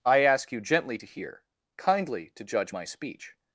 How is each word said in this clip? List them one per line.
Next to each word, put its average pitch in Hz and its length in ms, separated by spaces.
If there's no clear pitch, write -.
I 131 180
ask 139 300
you 117 100
gently 131 360
to 110 100
hear, - 380
kindly 143 580
to 107 100
judge 101 280
my 90 140
speech. - 520